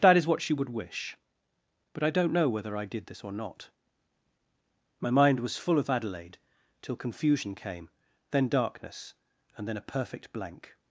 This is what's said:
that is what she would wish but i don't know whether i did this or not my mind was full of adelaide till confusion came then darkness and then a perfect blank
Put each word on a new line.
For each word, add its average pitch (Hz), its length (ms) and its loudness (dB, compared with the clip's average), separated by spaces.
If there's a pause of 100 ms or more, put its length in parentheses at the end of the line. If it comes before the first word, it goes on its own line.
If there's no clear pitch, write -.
that 180 160 10
is 156 100 4
what 165 140 2
she - 120 -2
would 135 160 -2
wish 110 460 -8 (760)
but - 100 -2
i 151 60 2
don't 170 240 2
know 170 160 4
whether 107 260 -2
i 104 100 -4
did 101 200 -6
this - 180 -14
or 101 80 -8
not 101 380 -8 (1300)
my 120 120 -2
mind 139 280 6
was 117 180 -6
full 170 220 0
of 135 100 -2
adelaide 95 480 -4 (440)
till 127 140 -6
confusion 123 600 -2
came 87 340 -10 (420)
then 135 160 2
darkness - 680 -2 (440)
and 104 100 -6
then 110 100 -4
a 101 40 -8
perfect - 520 -8
blank 90 420 -10 (160)